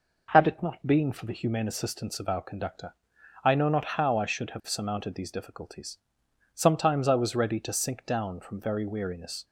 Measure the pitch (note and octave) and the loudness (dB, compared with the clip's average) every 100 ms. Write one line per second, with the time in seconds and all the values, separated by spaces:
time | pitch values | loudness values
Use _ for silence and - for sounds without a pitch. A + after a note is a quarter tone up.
0 | _ _ - D#3 D#3 - E3+ - B2+ D3 | _ _ 6 6 6 0 -6 -4 4 4
1 | D3 - A2+ - A#2+ A2+ G#2+ - A2+ - | 4 -2 -8 -4 -2 0 -2 -2 -6 -6
2 | G#2 - G2 F#2 - G2+ F#2+ - F2+ _ | -8 -4 -2 -2 -4 -6 -6 -8 -14 _
3 | _ _ - - C3+ C#3 D3+ D3+ - - | _ _ -20 0 4 4 4 2 0 0
4 | D3 A2+ G#2 - A#2 A2 - - G#2 G#2 | 2 2 0 -4 -6 -8 -8 -4 -2 -2
5 | G2+ F#2 F2+ F#2+ - - - - - - | -4 -6 -6 -8 -10 -14 -14 -12 -14 -16
6 | _ _ _ _ _ - E3 D#3 D#3 C#3+ | _ _ _ _ _ 2 4 4 2 2
7 | C3+ B2+ A#2+ A#2+ A2+ A2 - G#2 - B2 | 4 4 2 0 0 -2 -4 -4 -4 -6
8 | - A#2+ G#2 F2 - G2+ A2 G#2+ G#2 G#2+ | -4 -4 -2 -8 -10 -6 -4 -2 -2 -4
9 | F#2+ F2 E2 - - | -4 -6 -10 -12 -12